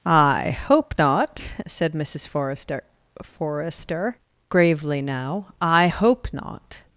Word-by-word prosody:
"I 150 -4 +4
hope 295 +2 +4
not," - - +2 0.2
said 165 -2 -2
Missus 150 -1 -4
Forrester 140 -1 -5 0.4
Forrester, 165 +7 -5 0.3
gravely 155 -5 +2
now. 140 +9 -5
"I 170 +1 +5
hope 230 +8 +2
not. - - -12
165 Hz, 105 wpm, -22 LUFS, 150-175 Hz, 0.4 s, I